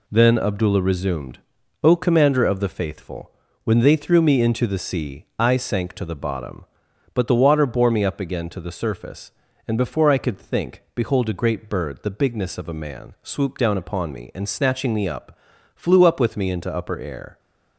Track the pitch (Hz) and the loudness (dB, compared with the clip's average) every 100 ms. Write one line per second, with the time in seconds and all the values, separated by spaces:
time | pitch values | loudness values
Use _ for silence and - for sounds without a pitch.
0 | _ 107 117 117 107 101 110 101 92 90 | _ 4 6 6 0 0 2 2 2 0
1 | 95 82 67 60 _ _ _ _ 151 170 | 0 -2 -6 -14 _ _ _ _ 2 4
2 | - 165 147 131 98 95 98 - 80 73 | 4 4 4 4 0 0 -4 -4 -8 -8
3 | - 62 - _ _ _ - 117 127 156 | -14 -14 -14 _ _ _ 0 4 4 4
4 | - 170 160 135 120 113 110 98 - 90 | 4 4 4 4 2 0 -2 -2 -4 -6
5 | 73 69 _ - 117 127 - 101 87 - | -6 -10 _ -2 0 0 -2 -4 -4 -8
6 | 82 76 73 67 53 50 - _ _ _ | -8 -6 -6 -6 -10 -14 -20 _ _ _
7 | _ - 120 120 135 151 139 120 120 113 | _ -4 2 4 4 4 2 2 2 2
8 | 98 - 87 87 85 - 85 - 113 98 | 0 -2 -6 -4 -6 -8 -10 -6 -6 -4
9 | - - - _ _ _ - 113 123 - | -10 -16 -20 _ _ _ -6 -2 -2 2
10 | 151 135 123 98 - 113 71 - _ - | 2 2 0 -6 -4 -4 -4 -12 _ -6
11 | 113 135 110 95 117 113 - 98 78 67 | -2 0 0 -2 -2 -2 -4 -4 -4 -6
12 | 101 101 135 117 92 - 82 78 76 62 | -8 -2 -2 -2 -6 -6 -8 -8 -8 -12
13 | 55 - - - 139 - 113 98 - 95 | -16 -20 -12 -4 -4 0 0 0 -4 -4
14 | 82 64 60 - 98 - 135 131 127 107 | -4 -8 -12 -8 -8 -2 -2 -2 -2 -2
15 | 95 67 - - _ _ _ _ 170 185 | -2 -6 -12 -20 _ _ _ _ 2 6
16 | 175 165 120 107 95 90 82 80 85 80 | 6 4 -2 0 -2 -2 -4 -6 -6 -8
17 | 71 62 50 - _ _ _ | -8 -10 -14 -20 _ _ _